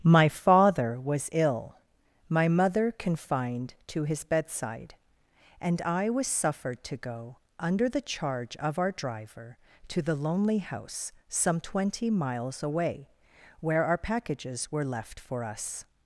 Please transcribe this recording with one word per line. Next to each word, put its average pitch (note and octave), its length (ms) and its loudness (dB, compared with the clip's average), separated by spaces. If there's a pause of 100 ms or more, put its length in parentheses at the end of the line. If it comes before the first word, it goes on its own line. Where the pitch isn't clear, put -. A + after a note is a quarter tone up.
My E3 260 10
father F3 680 6
was C#3 320 -2
ill; C3+ 440 0 (520)
my D#3+ 200 2
mother F#3 440 2
confined B2+ 840 -4 (120)
to D#3 160 -4
his D3+ 200 -4
bedside; - 720 -4 (640)
and F3 240 -2
I F#3 260 -2
was B3+ 160 -2
suffered - 600 -4
to C#3 120 -8
go, A#2 400 -12 (220)
under F#3+ 280 0
the C4+ 140 -2
charge B2+ 560 -6
of D3+ 220 -4
our F#3 120 0
driver, A#2 680 -10 (320)
to F3 120 -2
the D#3 140 0
lonely F#3 420 0
house - 540 -8 (180)
some E3+ 320 2
twenty G3+ 480 -2
miles C3 540 -2
away, D3+ 460 -2 (500)
where D#3+ 240 2
our E3+ 140 2
packages D3+ 760 -4
were D3+ 120 -2
left B2 360 -6
for B2 240 -6
us. - 420 -8 (200)